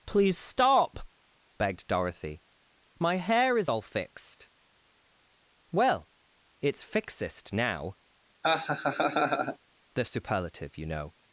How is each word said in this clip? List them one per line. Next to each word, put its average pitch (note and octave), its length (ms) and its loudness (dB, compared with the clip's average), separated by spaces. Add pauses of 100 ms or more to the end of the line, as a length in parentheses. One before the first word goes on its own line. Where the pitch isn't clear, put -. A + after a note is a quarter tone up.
"Please G3 320 4
stop!" - 680 2 (500)
begged G2 300 -2
Dorothy. F2+ 540 -2 (580)
"My F3 180 0
hair A3+ 380 2
is G3 140 0
all A2+ 140 0
fixed!" - 680 -8 (1200)
"Well, F3 360 2 (520)
it's C#3 220 0
'fixest' - 680 -4
now. G2 440 -2 (2000)
The B2 120 0
superlative F2+ 760 -4
you D#2 80 -6
know. D2+ 260 -6 (200)